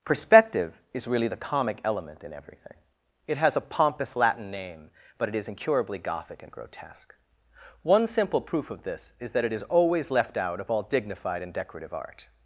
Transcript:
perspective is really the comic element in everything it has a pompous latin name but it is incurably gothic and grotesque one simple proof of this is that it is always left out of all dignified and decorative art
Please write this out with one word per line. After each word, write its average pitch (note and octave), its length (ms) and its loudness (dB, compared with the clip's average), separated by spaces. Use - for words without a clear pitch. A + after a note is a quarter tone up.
perspective D3 680 6
is B2 120 -6
really A#2 200 0
the G2 100 -4
comic B2+ 480 -2
element F2 380 -4
in D#2 100 -10
everything - 400 -18
it D3 100 -2
has D3+ 180 4
a C#3 60 2
pompous - 540 0
latin A2+ 340 2
name F2+ 400 -12
but A2+ 100 -2
it G#2+ 60 -6
is G#2 120 -2
incurably G#2+ 520 -2
gothic E2 420 -8
and - 100 -18
grotesque - 640 -16
one G#3 240 4
simple G3+ 340 0
proof - 300 -4
of F#2+ 100 -12
this - 380 -10
is A#2+ 120 -10
that A#2+ 140 0
it A2 80 -2
is G#2+ 100 -4
always E3+ 460 2
left A#2+ 280 0
out F#2 220 -4
of G2 120 -8
all A2 120 0
dignified G2 600 -4
and F2+ 100 -12
decorative E2 400 -8
art - 320 -12